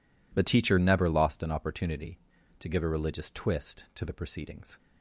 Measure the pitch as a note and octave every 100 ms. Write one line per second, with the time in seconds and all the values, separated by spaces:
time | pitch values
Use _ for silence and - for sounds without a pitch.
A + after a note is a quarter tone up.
0 | _ _ _ - F#2 A#2+ - F#2+ F#2 F#2+
1 | F2 D#2 D2+ - E2 D#2 D#2 - F2 D2
2 | D2 E2 _ _ _ _ E2+ F2 D#2+ D#2
3 | D#2 D2+ - - - D#2+ - - - -
4 | D2+ - - - D2+ E2 - - _ _